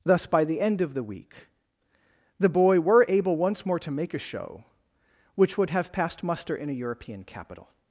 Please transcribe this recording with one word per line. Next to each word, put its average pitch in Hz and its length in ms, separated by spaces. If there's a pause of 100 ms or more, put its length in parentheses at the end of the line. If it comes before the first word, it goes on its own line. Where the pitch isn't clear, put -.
Thus, 175 220
by 160 200
the 160 140
end 208 220
of 151 120
the 131 100
week, - 460 (880)
the 185 100
boy 185 300
were 214 280
able 185 300
once 185 280
more 180 140
to - 120
make 151 220
a 143 60
show - 440 (720)
which 190 220
would 190 120
have 175 220
passed 170 320
muster 170 320
in 147 140
a 143 40
European 120 500
capital. 87 460 (200)